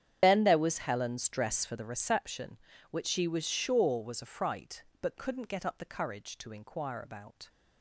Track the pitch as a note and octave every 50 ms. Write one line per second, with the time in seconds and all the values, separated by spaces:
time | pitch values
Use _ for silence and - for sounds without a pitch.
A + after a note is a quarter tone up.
0 | _ _ _ _ - F#3 G3 G#3 G#3+ G3+ E3+ D#3 D#3 E3 D#3+ - - - B2 B2
1 | B2+ A#2+ A#2+ B2 - - - - A#2+ G#2+ - - - - B2 A2 A2 A2 B2 -
2 | - - A3+ G#3 _ - - - - - - - - - - - - _ - D#3+
3 | - - - F#3 F3 E3+ D#3+ E3 D#3 - - - - - B3+ A#3+ G3 D3 B2 A#2
4 | G#2+ A#2 A#2+ - B2+ - - - G3 D#3+ A2+ F#2 - - - - - - _ _
5 | - E3+ _ - - C4+ B3 C4 - - G3 F3+ - F#3+ - _ E3+ _ - -
6 | E3+ C3 G2+ G#2 - - - _ - A#2+ G#2+ G#2 G#2+ - - E3 D3 C3+ B2 A2+
7 | A2+ A#2 A2 G2+ G#2 A2 _ _ - - _ _ _ _ _ _